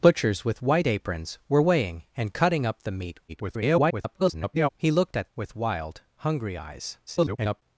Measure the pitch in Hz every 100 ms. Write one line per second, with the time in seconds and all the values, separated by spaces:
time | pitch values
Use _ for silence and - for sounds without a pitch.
0 | 170 - 113 98 117 - 127 160 147 104
1 | - 85 80 - _ 143 160 165 95 85
2 | - - 107 - 175 165 120 - 110 95
3 | 90 - - 80 98 113 117 165 156 110
4 | - _ 185 80 92 160 147 _ 160 156
5 | 185 113 95 - 104 107 113 90 78 -
6 | _ _ 156 151 107 87 78 - - -
7 | - - 160 - 107 104 _